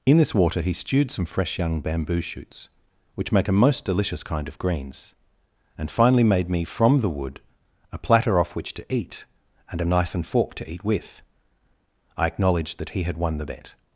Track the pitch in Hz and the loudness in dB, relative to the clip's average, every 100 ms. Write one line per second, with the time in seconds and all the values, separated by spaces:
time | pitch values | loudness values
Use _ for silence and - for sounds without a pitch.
0 | - 160 156 107 85 90 82 85 - 135 | 6 6 6 4 2 2 -2 -2 0 0
1 | 143 - 87 - 90 - 85 80 80 82 | 0 -2 -2 -2 -2 -2 -2 0 -2 -2
2 | 78 87 - - - - - _ _ _ | 0 -2 -2 -10 -14 -18 -20 _ _ _
3 | _ - 92 104 92 98 127 139 - 92 | _ -10 0 2 4 4 4 2 -2 -2
4 | 101 - - 78 73 - 92 80 67 - | -2 -6 -4 -6 -6 -4 -2 -2 -6 -12
5 | - _ _ _ _ _ _ - 78 - | -16 _ _ _ _ _ _ -8 -6 2
6 | 120 127 113 95 87 90 82 - 117 139 | 4 6 4 4 2 -2 -2 2 4 4
7 | 104 71 67 65 _ _ _ _ _ - | 0 -4 -8 -10 _ _ _ _ _ -12
8 | - 113 110 92 87 - - - - 127 | 2 2 4 2 2 -2 -8 -10 -6 -6
9 | 87 - - _ _ _ - 85 85 90 | -6 -12 -18 _ _ _ -10 -4 2 2
10 | 87 90 82 127 - - - 85 104 104 | 2 -4 0 0 0 -6 -10 -6 -2 -2
11 | - - _ _ _ _ _ _ _ _ | -4 -20 _ _ _ _ _ _ _ _
12 | _ - 82 - 95 85 80 - 82 - | _ -2 -2 2 2 2 -2 -8 -6 -4
13 | 87 76 85 78 71 65 - - _ | -4 -2 -2 -2 -6 -10 -14 -20 _